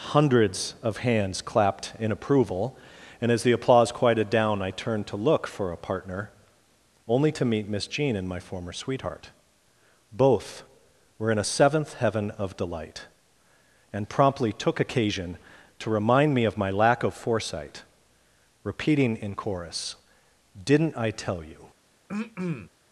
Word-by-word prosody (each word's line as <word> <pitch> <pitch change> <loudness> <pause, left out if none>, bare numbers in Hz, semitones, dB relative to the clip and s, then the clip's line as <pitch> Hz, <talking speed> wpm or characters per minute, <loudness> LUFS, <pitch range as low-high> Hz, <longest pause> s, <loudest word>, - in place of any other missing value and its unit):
Hundreds 120 -10 +4
of 110 -2 -2
hands 105 -7 0
clapped - - 0
in 110 -1 -2
approval, 125 0 0 0.4
and 115 0 +2
as 115 - +2
the 125 - +5
applause 120 0 +6
quieted 115 -6 +3
down, 110 -3 +2
I 95 0 -3
turned 105 +1 -4
to - - -8
look 105 - +2
for 95 -4 -5
a 85 - -9
partner, 95 +1 -7 0.8
only 135 +7 +3
to 150 -2 -2
meet 105 -3 -1
Miss 100 -2 -3
Jean 140 -7 -1
and 95 -1 -6
my 90 -1 -7
former 90 -1 -11
sweetheart. 130 -1 -7 0.8
Both - - +2 0.5
were 110 +1 0
in 110 - +1
a 105 - 0
seventh 150 +6 +3
heaven 110 -3 -1
of 100 -1 -6
delight, 85 -5 -8 0.9
and 100 +1 -6
promptly 135 -5 +3
took 165 +10 -2
occasion 95 - -1 0.4
to - - -5
remind 125 +8 +4
me 120 -3 +3
of 110 0 0
my 100 -2 -1
lack 110 +5 +4
of - - 0
foresight, 115 -2 -4 0.8
repeating 120 +3 +1
in 105 -3 -9
chorus, 90 -7 -6 0.7
"Didn't 150 +1 +3
I 115 -2 -1
tell 100 -5 -6
you?" 80 +1 -20
110 Hz, 145 wpm, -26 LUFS, 100-125 Hz, 0.9 s, applause